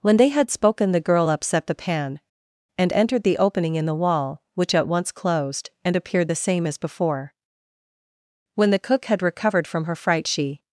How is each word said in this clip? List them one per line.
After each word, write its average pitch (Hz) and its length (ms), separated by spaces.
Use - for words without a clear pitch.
When 214 160
they 254 120
had 285 200
spoken 208 440
the 170 140
girl 170 220
upset 156 380
the 165 80
pan, 147 460
and 180 160
entered 226 300
the 185 120
opening 180 380
in 160 100
the 160 100
wall, 156 480
which 180 200
at 165 140
once 175 240
closed, 151 560
and 175 100
appeared 175 360
the 165 80
same 175 320
as 151 100
before. 151 560
When 208 160
the 196 100
cook 262 260
had 208 160
recovered 180 440
from 160 200
her 170 100
fright 165 320
she 143 340